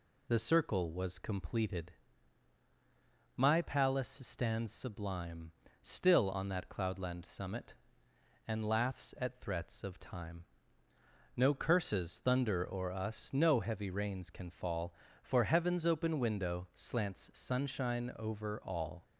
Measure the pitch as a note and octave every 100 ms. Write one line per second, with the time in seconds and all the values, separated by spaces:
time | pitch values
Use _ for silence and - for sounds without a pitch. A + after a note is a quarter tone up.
0 | _ _ - A#2 - E3 - G2 E2+ F2
1 | F#2 - - G2+ - A#2 A2 F2 E2 -
2 | _ _ _ _ _ _ _ _ _ _
3 | _ _ _ - C3+ E3 E3 C#3+ C3+ C3+
4 | - - C3+ - A#2 A2+ A2+ - B2+ G#2+
5 | G2+ F#2 E2+ E2+ E2 _ - _ - -
6 | F3+ E3 G2 F#2+ G2 F#2 - - F#2 F#2
7 | F#2 F2 F2 - F#2+ A2 - - _ _
8 | _ _ _ _ - A2 G#2+ A2 B2 -
9 | - - B2+ - - F2+ - - G2+ F#2
10 | - F2+ E2 E2+ E2+ _ _ _ _ _
11 | - - - - C3 C#3+ - F3 - G2+
12 | E2+ - - B2+ A#2 F#2 F2+ F#2+ F#2 F#2
13 | G2 - - C3+ E3 B2+ G2 G2+ G2+ F#2
14 | G#2 F#2+ F2+ - F2 - F2+ E2+ E2+ -
15 | - - - B2+ A2 E3+ E3+ F3 E3 D#3+
16 | E3 D#3 A#2+ G#2 F2+ F2 F2+ - - B2
17 | G#2 F#2 - - - B2+ C#3 - B2+ A#2+
18 | A#2+ - A2 G#2+ G#2+ G#2 - F2 D#2 E2+
19 | _